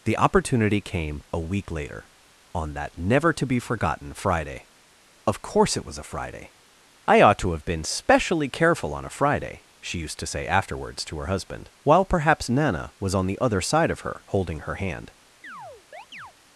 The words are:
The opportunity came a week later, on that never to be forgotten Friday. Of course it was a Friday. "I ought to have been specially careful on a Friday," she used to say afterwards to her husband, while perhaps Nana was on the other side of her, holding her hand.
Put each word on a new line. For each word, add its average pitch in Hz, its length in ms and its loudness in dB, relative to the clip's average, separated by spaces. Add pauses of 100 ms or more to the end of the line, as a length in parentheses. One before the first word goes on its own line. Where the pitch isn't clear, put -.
The - 140 0
opportunity 113 640 2
came 76 400 -4 (100)
a 85 80 -2
week 87 300 -4
later, 69 400 -8 (460)
on 78 180 -4
that 73 240 -8
never 127 360 2
to - 120 -2
be 123 140 0
forgotten 87 560 -4
Friday. 80 500 -2 (600)
Of - 160 -2
course - 340 2
it - 80 -8
was 71 140 -12
a - 40 -14
Friday. - 520 -10 (520)
"I 214 140 8
ought 110 180 8
to 92 120 0
have 80 160 -4
been 82 180 -2
specially 165 640 2
careful 165 460 2
on 139 100 -8
a 139 60 -10
Friday," 123 560 -2 (160)
she - 180 -8
used 78 200 -8
to 80 80 -6
say 69 200 -6
afterwards 67 560 -2
to - 140 -10
her 73 80 -6
husband, 85 440 -4 (140)
while 170 220 6
perhaps 160 440 2
Nana 120 520 0
was 95 120 0
on 95 140 2
the 98 140 -2
other 107 180 2
side 151 320 2
of 80 100 -4
her, - 260 -8
holding 85 340 -2
her 76 140 -8
hand. 69 360 -6 (1400)